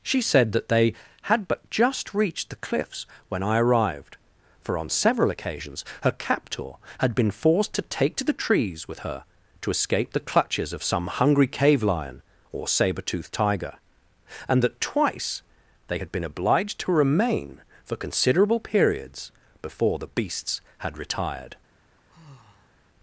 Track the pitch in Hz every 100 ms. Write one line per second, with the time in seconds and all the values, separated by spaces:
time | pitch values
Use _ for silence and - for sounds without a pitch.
0 | - 262 - 139 113 113 - 113 117 -
1 | - _ - 233 185 - _ - 247 269
2 | - 202 202 - - - - 233 - -
3 | - - _ 95 98 113 120 120 101 73
4 | - - _ _ _ _ - 85 80 -
5 | 220 254 123 - 92 76 71 69 - -
6 | 131 - - - - - 67 - - -
7 | 127 110 110 - 160 175 214 - - -
8 | 143 - 254 - - 196 104 80 - 80
9 | 85 69 - _ _ _ - 90 - 101
10 | 123 135 - 170 - - 82 85 - 90
11 | 87 - 131 143 135 - 143 143 104 85
12 | 69 65 _ _ _ 71 - - 98 85
13 | - 90 - - 104 101 71 - _ _
14 | _ _ _ - - 127 120 _ - 285
15 | 294 120 - - _ _ _ _ - 87
16 | 90 95 82 73 95 143 208 - - 165
17 | 139 156 240 135 71 67 _ - - 117
18 | 73 - 127 147 202 226 - 208 131 73
19 | 67 - - _ _ _ - - 113 82
20 | - - 95 - - - _ _ 87 73
21 | 73 - 85 67 65 - _ _ _ _
22 | _ 165 156 131 107 _ _ _ _ _